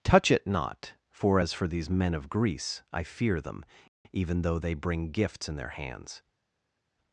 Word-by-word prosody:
Touch - - +8
it - - +5
not, - - -2 0.2
for 100 -2 +4
as 85 -4 +3
for 95 - -1
these 85 0 -4
men 90 -2 +2
of 70 -2 -6
Greece, 105 - 0
I - - -2
fear 100 -9 0
them, - - -10 0.5
even 90 -2 0
though 85 -1 +1
they 85 0 -2
bring 80 +1 -3
gifts 75 - -1
in 75 - -5
their 65 - -7
hands." 65 -4 -10
85 Hz, 175 wpm, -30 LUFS, 80-90 Hz, 0.5 s, Touch